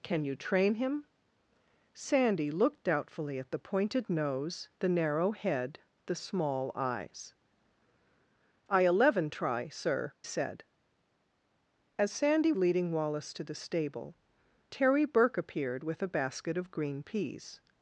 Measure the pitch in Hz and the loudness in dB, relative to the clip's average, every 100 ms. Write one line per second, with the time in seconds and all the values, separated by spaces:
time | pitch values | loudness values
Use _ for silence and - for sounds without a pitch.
0 | - 170 143 135 - 185 196 220 262 294 | -2 -2 -2 -6 0 2 2 2 -2 -4
1 | - _ _ _ _ _ _ _ _ - | -8 _ _ _ _ _ _ _ _ -18
2 | - 277 247 185 147 160 269 - - 151 | 0 4 4 2 0 2 2 2 2 2
3 | 139 - 147 135 131 147 - 196 208 262 | 0 -6 -4 -4 -4 -8 -2 -2 0 -2
4 | 220 165 147 131 151 - - _ 185 175 | 0 0 0 -2 -4 -8 -14 _ 0 2
5 | 160 147 185 214 202 139 127 - _ _ | 2 2 0 0 -2 -2 -2 -10 _ _
6 | - 175 - 190 151 131 131 - 131 117 | -8 -8 -4 -2 0 -2 -2 -2 -2 -2
7 | 85 - - _ _ _ _ _ _ _ | -6 -14 -18 _ _ _ _ _ _ _
8 | _ _ _ _ _ _ _ 190 180 185 | _ _ _ _ _ _ _ 4 4 6
9 | 269 208 156 - 151 120 135 - 175 131 | 6 4 -2 -2 -2 -2 -4 -4 -2 0
10 | 131 _ - - 139 - - _ _ _ | -2 _ -8 -4 -4 -8 -18 _ _ _
11 | _ _ _ _ _ _ _ _ _ - | _ _ _ _ _ _ _ _ _ -2
12 | 208 - 294 311 320 190 180 180 175 160 | -2 0 2 4 4 4 2 2 0 0
13 | 151 151 - - 151 151 - 175 151 123 | -2 -4 -8 -12 -10 -10 -4 -2 -2 -6
14 | 143 - _ _ _ _ _ - 262 277 | -12 -16 _ _ _ _ _ 2 4 4
15 | 294 226 247 190 - 160 131 127 156 160 | 4 4 4 2 -6 -4 -4 -2 -6 -4
16 | 190 165 131 - 170 165 180 - 147 139 | -2 -2 -2 -4 -4 -4 -6 -4 -4 -6
17 | - 214 143 - - - _ _ | -6 -4 -4 -6 -16 -20 _ _